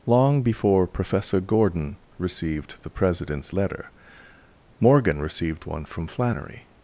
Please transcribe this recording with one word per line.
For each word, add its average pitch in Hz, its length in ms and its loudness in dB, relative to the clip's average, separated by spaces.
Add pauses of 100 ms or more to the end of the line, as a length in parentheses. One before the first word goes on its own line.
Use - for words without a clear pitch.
Long 131 340 4
before 101 460 4
Professor 95 560 -2
Gordon 92 560 0 (200)
received 80 640 -6
the 80 60 -12
president's 76 640 -2
letter - 400 -4 (880)
Morgan 110 440 4
received 78 420 -4
one 78 220 -8
from 82 200 -8
Flannery. - 640 -6 (160)